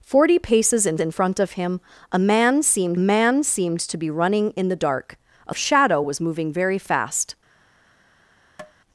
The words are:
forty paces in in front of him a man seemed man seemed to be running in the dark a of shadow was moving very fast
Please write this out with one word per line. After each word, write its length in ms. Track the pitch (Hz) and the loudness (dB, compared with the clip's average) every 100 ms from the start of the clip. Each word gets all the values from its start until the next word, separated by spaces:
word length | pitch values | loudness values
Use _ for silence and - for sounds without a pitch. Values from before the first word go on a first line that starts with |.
forty 360 | - 262 320 349 | 2 4 4 2
paces 460 | - 226 214 233 | 2 2 2 2
in 120 | 190 160 | 0 0
in 120 | 165 | -2
front 300 | 160 185 190 | 0 -2 0
of 120 | 190 | -2
him 280 | - 180 180 _ - - | -2 -4 -4 _ -20 -4
a 60 | 185 | 0
man 440 | 196 220 240 277 | 2 4 4 2
seemed 360 | 302 - 180 175 | 0 -2 -2 0
man 460 | 190 214 233 269 | 2 2 2 2
seemed 380 | 294 - 175 170 | 0 -2 -2 -2
to 160 | - 170 | -6 -6
be 140 | 156 | -6
running 400 | 156 175 208 208 - | -2 0 0 -2 -2
in 120 | 185 | -4
the 80 | 180 | -2
dark 400 | 151 131 - - _ _ - | -2 -2 -6 -20 _ _ -12
a 80 | |
of 80 | - | -6
shadow 440 | - 277 277 151 | 0 2 4 2
was 220 | 147 143 | 0 -4
moving 300 | 165 160 160 | -4 -4 -4
very 260 | 156 185 190 | -2 -2 -4
fast 580 | - 147 110 - - - _ _ _ _ _ _ _ _ _ _ _ - - _ _ | -2 -2 -2 -6 -8 -12 _ _ _ _ _ _ _ _ _ _ _ -20 -20 _ _